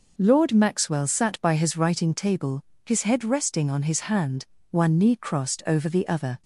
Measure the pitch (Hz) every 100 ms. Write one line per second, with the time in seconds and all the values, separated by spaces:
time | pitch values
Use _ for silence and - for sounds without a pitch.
0 | _ - 196 277 320 214 208 - - 147
1 | 143 - 226 - 175 156 165 165 165 170
2 | 165 156 202 185 139 135 - - - 220
3 | 202 254 226 285 - 170 147 143 151 156
4 | - 214 143 131 - - _ 175 165 160
5 | 214 240 - 151 131 - - 156 156 180
6 | 190 165 131 127